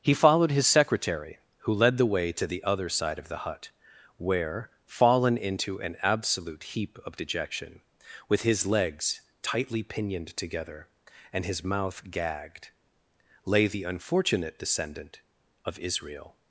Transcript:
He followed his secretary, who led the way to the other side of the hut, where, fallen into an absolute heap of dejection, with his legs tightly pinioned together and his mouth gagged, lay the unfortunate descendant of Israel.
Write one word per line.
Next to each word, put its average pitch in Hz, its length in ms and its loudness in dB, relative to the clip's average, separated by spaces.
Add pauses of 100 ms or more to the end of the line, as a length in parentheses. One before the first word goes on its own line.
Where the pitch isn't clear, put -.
He 165 120 4
followed 160 360 8
his 139 140 2
secretary, 85 720 2 (220)
who - 140 0
led 120 240 6
the 123 100 4
way 90 240 2
to 87 160 -4
the 90 160 -6
other 95 260 -2
side 78 300 -4
of 73 80 -14
the - 160 -8
hut, - 260 -10 (480)
where, 87 540 -2 (120)
fallen 123 540 6
into 98 420 -4
an 87 220 -6
absolute 95 640 -2
heap - 420 -6
of - 100 -10
dejection, 82 640 -8 (460)
with 104 140 2
his 113 240 2
legs 92 560 -2 (220)
tightly 113 400 -4
pinioned 98 520 -6
together 80 520 -8 (460)
and 95 120 -2
his 90 180 -4
mouth 95 480 -2
gagged, 78 600 -6 (720)
lay 104 200 4
the 98 200 -4
unfortunate 92 760 -2
descendant 78 640 -6 (420)
of 78 160 -6
Israel. 76 560 -8 (140)